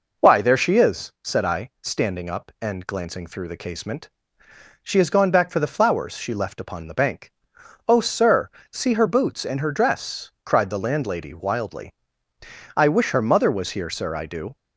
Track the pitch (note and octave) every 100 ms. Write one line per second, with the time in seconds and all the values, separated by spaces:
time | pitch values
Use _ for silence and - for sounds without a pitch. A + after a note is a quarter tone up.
0 | _ _ G#3 A2 G#2+ B2+ - G#3 D#3+ F2
1 | - _ - A#2+ F#2+ F2 A2 _ - -
2 | A2 F2+ F2 F2+ - _ A2 F#2 F2+ G2
3 | F2 F#2 E2+ - E2+ E2+ F#2+ E2+ G2+ C3+
4 | - _ _ _ _ - - _ - G3
5 | F3 G3 G3 F3+ F3 D#3+ D3 - A3+ B2
6 | C#2+ - - G#2 F#2+ - F#2+ F2 D#2+ D#2
7 | C3+ D#2 - _ _ _ - _ - A#3
8 | - - A3+ C3+ - - _ - B3+ A3
9 | G#3+ A#3+ G3+ - - C3+ D3+ C#3+ B3 -
10 | - - - _ - B2 G2 G2+ A2 D3+
11 | A2+ F2 D2+ D#2+ F#2+ A#2 G#2+ A#1+ - _
12 | _ _ _ _ - - - - D3+ F#3
13 | - C3 A2+ F#3 G#3 G2+ F2+ G#2 E2 -
14 | F2+ D#2 D#2+ E2+ F2 - _